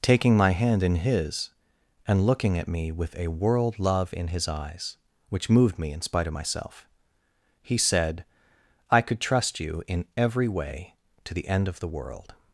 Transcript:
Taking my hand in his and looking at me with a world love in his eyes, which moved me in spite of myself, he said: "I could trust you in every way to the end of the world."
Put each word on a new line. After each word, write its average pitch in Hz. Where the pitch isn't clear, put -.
Taking 123
my 95
hand 107
in 90
his 87
and 98
looking 107
at 85
me 80
with 82
a 87
world 113
love 95
in 85
his 85
eyes, 76
which -
moved 117
me 78
in 78
spite 85
of 80
myself, -
he 120
said: 82
"I 117
could 113
trust -
you 80
in 87
every 120
way 76
to -
the 80
end 95
of 90
the 87
world." -